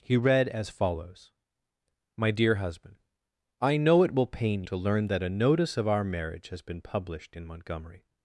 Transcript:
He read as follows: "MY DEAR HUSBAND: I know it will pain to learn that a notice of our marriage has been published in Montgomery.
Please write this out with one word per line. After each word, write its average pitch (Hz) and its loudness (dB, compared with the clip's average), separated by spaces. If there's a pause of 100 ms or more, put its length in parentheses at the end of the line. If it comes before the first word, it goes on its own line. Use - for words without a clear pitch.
He 123 2
read 131 4
as 110 -6
follows: 90 -4 (880)
"MY 110 2
DEAR 113 4
HUSBAND: 92 -8 (640)
I 143 2
know 160 6
it 180 2
will 127 4
pain 104 -2
to 95 -6
learn 104 0
that 98 -2
a 90 -2
notice 139 2
of 107 -2
our 104 0
marriage 85 -6
has 92 -12
been 85 -12
published 90 -8
in 85 -14
Montgomery. 82 -12 (200)